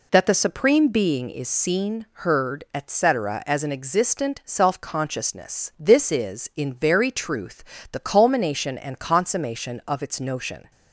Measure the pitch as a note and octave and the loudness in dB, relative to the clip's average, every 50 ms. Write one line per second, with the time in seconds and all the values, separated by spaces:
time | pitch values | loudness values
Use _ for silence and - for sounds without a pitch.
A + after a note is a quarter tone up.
0 | _ _ - F#3 - - G3 - - F#3 - - - C4+ D4 D#4 D#4 C4+ G#3 A3+ | _ _ 4 4 6 4 2 2 0 -2 -2 2 2 4 6 6 4 4 4 2
1 | G3+ F3 D3 B2+ B2+ A2+ - C3 B2+ - - - - F3+ F3 F#3 G3 G#3 A3 A3+ | 2 2 0 0 -2 -6 -8 -10 -8 -6 -4 -4 -2 -2 -2 -2 -2 -4 -6 -8
2 | A3 _ _ - - - D#3 C#3 C3 B2+ C#3 D3+ - _ - C#3+ - - - - | -10 _ _ -6 0 2 2 2 0 -2 -6 -8 -12 _ -10 -10 -10 -8 -4 2
3 | - E3+ C#3+ A#2+ G#2 G2+ G#2 - - - D3 C#3+ D3+ D3 C#3+ C3 C3 C3 E3+ G3+ | 2 2 2 2 0 -4 -4 -6 -2 -2 -2 -2 -2 -4 -6 -6 -8 -2 0 0
4 | A#3+ - - - C#4 C#4 C#4 - _ - - - G3 F#3 F#3 - - - - D#3 | 0 0 -2 -2 -2 -4 -4 -8 _ -10 0 2 2 2 2 -2 -12 -6 -4 -4
5 | D#3 D3 - A#2 A2 - - F#2+ - - - - - - _ _ D3+ F3 A#3 C#4+ | -4 -2 -4 -6 -6 -6 -8 -8 -14 -12 -10 -10 -10 -12 _ _ 6 8 8 8
6 | - - E3 B2+ A2 G2 F#2 A2+ - - _ D3+ D3 C#3 B2+ B2 D#3 D#3 E3+ G3 | 8 0 -2 -2 -2 -4 -8 -12 -14 -12 _ -6 -6 -6 -4 0 2 2 4 4
7 | A#3+ C4 B3+ - - - D3+ A2+ F2+ - - - - - - - - - - C3 | 2 0 -2 -6 -6 -4 -6 -6 -6 -10 -14 -20 -20 -20 -20 -20 -18 -12 -12 -10
8 | _ - - G3+ A3+ B3 C4+ B3 G3+ D#3 C#3+ - - C#3+ C3 - - C#3 B2+ _ | _ 4 6 6 6 6 4 2 0 0 -2 -4 -4 -6 -6 -8 -10 -12 -12 _
9 | - - E3 F3 F3+ - - F#3 D3+ A#2+ A2+ - - B2+ A#2+ A#2 _ - C#3+ C3+ | -2 2 2 2 2 0 -4 -4 -4 -4 -6 -8 -8 -8 -8 -10 _ -6 -4 -4
10 | D3 - - - C3 C3+ C3 B2+ - - F2+ B1 - - _ _ _ _ | -4 -8 -6 -6 -4 -4 -4 -6 -6 -8 -10 -12 -16 -20 _ _ _ _